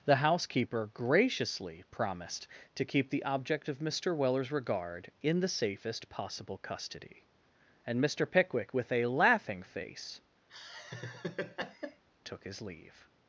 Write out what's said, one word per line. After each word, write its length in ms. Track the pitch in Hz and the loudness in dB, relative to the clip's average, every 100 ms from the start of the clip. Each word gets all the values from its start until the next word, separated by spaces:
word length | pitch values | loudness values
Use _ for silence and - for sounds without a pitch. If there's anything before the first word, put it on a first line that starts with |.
The 120 | - 135 | 6 6
housekeeper 720 | 151 175 - 135 117 117 107 | 6 4 4 2 2 0 -4
graciously 880 | - 120 160 254 - 120 - 92 82 - | -2 4 6 6 2 -2 -4 -8 -10 -14
promised 560 | - 107 87 87 - - - - | -2 -2 -2 -8 -10 -12 -20 -14
to 100 | - | -6
keep 260 | 135 143 135 | 2 2 2
the 120 | 143 | -2
object 460 | 143 135 127 151 - | 0 -2 0 -2 -2
of 100 | 135 | -4
Mister 360 | 156 - 185 | -4 -2 -2
Weller's 360 | 160 131 131 127 | 2 4 4 2
regard 600 | 147 123 101 87 87 - _ | -2 0 -2 -2 -8 -12 _
in 200 | 147 175 | 2 2
the 60 | 180 | 2
safest 640 | - 107 98 113 113 - | 0 0 0 -6 -6 -8
possible 480 | - 98 - - 98 | -6 -6 -8 -8 -10
custody, 680 | - 95 - - - - _ _ _ _ _ _ | -8 -8 -8 -12 -14 -20 _ _ _ _ _ _
and 140 | - 120 | -2 2
Mister 260 | 139 - | 2 2
Pickwick, 480 | 160 180 - 120 101 | 4 4 4 0 0
with 200 | 131 123 | -2 2
a 140 | 123 120 | 0 2
laughing 540 | 135 208 226 - 92 | 4 6 4 0 -8
face, 600 | - 90 - - - - _ _ _ - - - - 123 123 - 185 - 180 - 180 - 285 - _ _ | -8 -10 -10 -10 -12 -14 _ _ _ -20 -16 -16 -14 -12 -12 -8 -8 -6 -8 -8 -10 -8 -12 -12 _ _
took 200 | - 92 | -12 -10
his 160 | 92 98 | -8 -8
leave. 460 | 104 80 - - - _ | -10 -10 -16 -20 -20 _